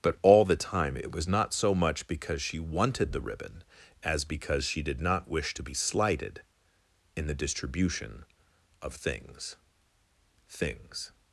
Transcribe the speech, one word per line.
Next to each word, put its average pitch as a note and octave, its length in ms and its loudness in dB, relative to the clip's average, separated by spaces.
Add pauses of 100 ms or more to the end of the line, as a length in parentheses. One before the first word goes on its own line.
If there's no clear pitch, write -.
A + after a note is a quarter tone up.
But E2+ 200 0
all G2+ 240 12
the F#2 100 4
time D2+ 420 -2
it - 160 -8
was E2 160 -4
not G2 260 0
so G2+ 200 2
much E2 340 2
because D#2 340 -4
she - 160 -6
wanted E2 540 0
the C#2 80 -2
ribbon A1+ 440 -10 (380)
as D#2 220 -2
because D2 400 -2
she - 180 -4
did C#2+ 180 -4
not F2+ 280 -2
wish D#2 260 -2
to - 80 -10
be C2+ 100 -10
slighted F2 720 -2 (720)
in D#2 100 -4
the D2 80 -2
distribution C#2 880 -4 (560)
of - 140 -8
things - 600 -8 (920)
things. - 640 -6 (200)